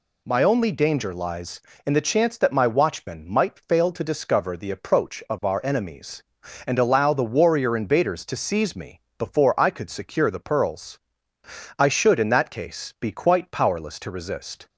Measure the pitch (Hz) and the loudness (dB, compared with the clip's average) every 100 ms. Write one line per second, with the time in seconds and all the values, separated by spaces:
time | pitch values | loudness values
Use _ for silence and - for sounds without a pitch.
0 | _ _ - 123 160 240 226 160 151 147 | _ _ -2 2 4 4 0 2 2 2
1 | 101 90 87 87 90 - _ - - 147 | -2 -6 -6 -6 -10 -14 _ -8 0 0
2 | - 214 233 - 170 135 123 117 151 - | 2 0 0 0 0 4 2 4 2 0
3 | - 82 80 113 196 _ _ 165 175 175 | -12 -14 -2 0 0 _ _ 2 2 -2
4 | 156 151 - 113 92 87 98 95 - 165 | -6 -6 0 0 0 -8 -8 -8 0 0
5 | 87 - - 107 98 98 135 139 92 69 | 0 -12 -8 -4 -2 -2 -2 -4 -4 -12
6 | - - _ _ - - - 123 120 131 | -16 -18 _ _ -20 -12 -2 0 4 4
7 | 143 139 117 127 170 156 127 117 98 151 | 2 0 0 4 4 4 0 -2 2 2
8 | 127 87 - 131 - 208 208 - 73 - | 2 -4 -8 -8 -2 -2 -2 -4 -14 -16
9 | _ _ 110 - 135 - 165 - 101 - | _ _ -2 4 4 4 0 0 -10 -10
10 | 98 - 135 92 - 147 95 78 - - | -6 0 0 -2 -2 0 0 -4 -16 -20
11 | _ _ _ _ - - - - 143 - | _ _ _ _ -20 -18 -18 2 2 4
12 | 220 147 107 123 156 - 85 - - _ | 4 4 4 2 2 -6 -10 -12 -16 _
13 | 113 - 170 180 - - 120 85 78 - | -6 0 2 2 0 0 0 0 -8 -12
14 | - 90 85 80 - - - | -10 -8 -6 -8 -10 -18 -20